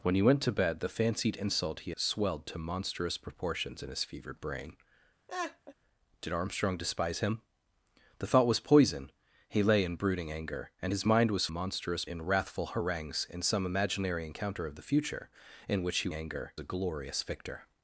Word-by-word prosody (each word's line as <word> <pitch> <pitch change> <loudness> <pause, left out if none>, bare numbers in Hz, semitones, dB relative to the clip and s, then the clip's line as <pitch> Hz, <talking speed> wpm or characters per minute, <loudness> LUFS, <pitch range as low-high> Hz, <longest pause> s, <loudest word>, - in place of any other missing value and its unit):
When 90 +1 +3
he 95 - +4
went 135 +5 +7
to 125 - +3
bed 80 -7 +1
the - - -2
fancied 115 0 +1
insult 100 0 -1
he - - -7
swelled - - 0
to 85 - -7
monstrous 85 +1 -3
proportions - - -5
in - - -8
his - - -1
fevered - - -12
brain. - - -7 1.4
Did 80 - -5
Armstrong 95 +2 -1
despise 85 0 -1
him? 110 +1 -1 0.8
The - - -4
thought 130 -2 +7
was 110 -2 +4
poison! 135 - +6 0.4
He 105 - +2
lay 105 -1 +6
in 85 -1 -3
brooding 90 -4 -1
anger, 80 0 -7
and 95 - -1
his 100 0 0
mind 110 +1 +6
was 95 -3 +2
monstrous 85 0 -3
in 85 -1 -7
wrathful 95 +2 0
harangues 80 -5 -2
in 90 +1 -9
some 100 +1 +3
imaginary 95 -2 0
encounter 100 +6 -5
of 75 -2 -8
the 75 - -14
future, 150 +1 0 0.4
in 100 -3 0
which 90 0 +1
he - - -1
anger 80 0 -7
a - - -10
glorious 85 -7 -2
victor. - - -9
95 Hz, 175 wpm, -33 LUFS, 85-105 Hz, 1.4 s, went